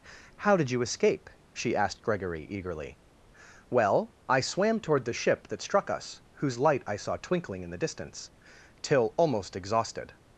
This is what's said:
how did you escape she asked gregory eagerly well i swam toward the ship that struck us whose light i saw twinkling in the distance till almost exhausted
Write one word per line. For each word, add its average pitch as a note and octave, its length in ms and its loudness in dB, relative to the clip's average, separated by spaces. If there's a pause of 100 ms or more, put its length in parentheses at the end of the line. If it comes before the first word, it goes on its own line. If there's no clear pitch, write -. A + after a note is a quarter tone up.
(360)
how G#3 200 6
did C#3 140 2
you B2 100 0
escape - 480 0 (240)
she - 220 -2
asked G2 260 0
gregory F2 440 -4
eagerly F2 540 -8 (680)
well A#2+ 460 2 (140)
i C3 100 4
swam G#3 400 0
toward C#3+ 280 0
the A#2 60 -2
ship - 360 0
that G#2+ 120 -8
struck - 300 0
us - 300 -8 (140)
whose C3 220 -2
light C#3 300 2
i G#2 80 -4
saw G2+ 220 -4
twinkling A2 460 -4
in E2+ 80 -10
the F2+ 60 -8
distance - 540 -8 (500)
till B2 360 2
almost A#2+ 400 0
exhausted G2 580 -4 (220)